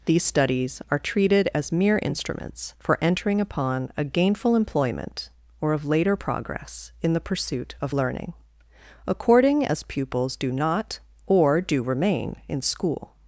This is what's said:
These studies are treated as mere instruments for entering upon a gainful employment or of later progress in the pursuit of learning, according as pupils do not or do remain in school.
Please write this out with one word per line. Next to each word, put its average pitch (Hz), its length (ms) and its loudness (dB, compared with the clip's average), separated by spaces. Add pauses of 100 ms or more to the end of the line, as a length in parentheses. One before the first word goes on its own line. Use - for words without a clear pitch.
These 165 180 4
studies 131 680 0
are 143 80 2
treated 196 540 2
as 151 200 -2
mere 202 280 2
instruments - 800 -6
for - 220 0
entering 202 400 0
upon 131 560 -2
a 147 80 -2
gainful 196 500 0
employment 139 720 -2 (320)
or 151 120 0
of 151 120 -2
later 165 300 2
progress - 880 -8
in 165 120 2
the 165 80 0
pursuit - 600 -6
of 139 140 -4
learning, 135 420 -2 (720)
according 262 580 4
as - 200 -2
pupils 131 520 -2
do 131 160 -2
not 160 460 -2 (280)
or 170 360 4
do 139 220 0
remain 131 520 0 (120)
in 143 120 -4
school. - 540 -4 (140)